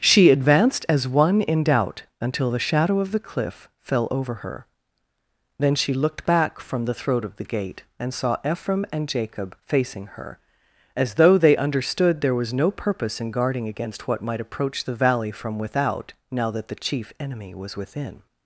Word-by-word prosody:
She 195 -8 +10
advanced 145 - +5
as 140 -5 +3
one 155 +11 +4
in 160 -3 +1
doubt 130 - +1
until 125 +2 -1
the 120 0 -1
shadow 165 +6 +2
of 195 0 -4
the 215 - 0
cliff - - -7
fell 120 -4 -1
over 130 -2 -3
her. 110 - -10 0.9
Then 140 0 +3
she 140 - +1
looked 155 +4 -2
back 170 -2 +2
from 120 -3 -5
the 120 0 -2
throat 125 -2 -1
of 105 - -9
the - - -8
gate 100 -5 -6 0.2
and 125 +2 -4
saw 125 -2 -1
Ephraim 190 +6 -1
and 155 -1 -3
Jacob 110 -7 -5
facing 125 -8 -2
her - - -12 0.6
as 125 -4 -1
though 175 - +8
they 160 -5 +7
understood 145 +5 +1
there 135 -3 +1
was 120 -1 -3
no 150 +9 +2
purpose 125 - -4
in 115 -1 -5
guarding 125 0 -1
against 110 0 -8
what - - -2
might 115 0 -4
approach 135 +5 -4
the 125 - -5
valley 120 -2 +2
from 110 +1 -7
without 125 +6 -3 0.2
now 120 -3 -1
that 110 0 -6
the - - -8
chief 125 -7 -5
enemy 120 -10 -9
was 95 +1 -10
within. 100 +9 -9
130 Hz, 185 wpm, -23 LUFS, 115-150 Hz, 0.9 s, She